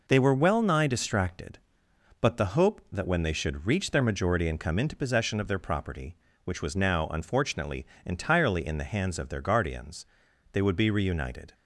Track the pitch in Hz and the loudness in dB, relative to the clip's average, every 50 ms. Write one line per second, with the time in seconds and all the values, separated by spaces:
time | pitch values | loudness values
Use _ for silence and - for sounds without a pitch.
0 | _ - 135 135 127 139 135 131 151 180 214 233 226 202 160 151 156 139 123 110 | _ 4 4 6 6 6 4 6 4 4 4 4 2 2 2 2 2 2 0 -2
1 | - - - 104 92 87 - - - - - - _ _ _ _ _ _ _ _ | -2 0 0 0 0 0 -4 -10 -16 -18 -18 -20 _ _ _ _ _ _ _ _
2 | _ _ _ _ - 113 - - 104 92 - 156 180 208 214 - - _ - 101 | _ _ _ _ 2 2 2 2 -2 0 4 4 2 2 2 -2 -18 _ -6 -4
3 | 92 87 90 85 82 80 80 - - 80 69 69 78 101 143 196 - - - 147 | -2 0 0 0 0 0 -2 -2 -4 -4 -4 -4 -2 0 0 0 -2 0 0 2
4 | 127 113 101 - 95 87 90 85 85 82 80 80 - 85 80 98 131 156 - - | 2 2 0 0 0 2 2 2 0 0 -2 -2 -2 -2 0 0 -2 -2 -4 -6
5 | 147 120 127 113 113 - - 107 101 90 101 92 - - 82 71 - - 67 73 | -4 0 0 0 0 0 -4 -4 -2 -2 -4 -4 -2 -4 -4 -4 -4 -8 -12 -10
6 | 64 76 - _ _ _ _ _ _ - 90 - - 76 80 95 95 95 90 82 | -12 -12 -14 _ _ _ _ _ _ -8 -6 -4 -6 -4 0 0 2 2 2 2
7 | 78 - - 80 80 - 120 131 143 - - - 71 71 69 65 67 - - - | 0 -2 -4 -6 -6 -2 -2 -2 0 -2 -4 -6 -6 -6 -6 -8 -10 -14 -20 -14
8 | _ - 90 87 - - 160 175 160 120 92 85 69 76 78 76 71 - - 104 | _ -8 -6 -6 0 0 2 2 4 2 0 0 -2 -2 -4 -4 -4 -4 -4 -2
9 | 95 95 85 - 73 69 73 69 67 95 104 117 101 73 64 62 62 76 82 - | -2 -2 -4 -6 -8 -6 -8 -6 -2 0 0 0 0 -2 -6 -10 -12 -14 -16 -18
10 | - _ _ _ _ _ _ _ _ _ - 101 98 101 92 87 110 110 101 104 | -18 _ _ _ _ _ _ _ _ _ -2 2 2 2 2 4 2 2 2 2
11 | 98 92 87 80 67 64 - - - - _ _ _ | 0 0 0 -2 -4 -6 -8 -12 -16 -18 _ _ _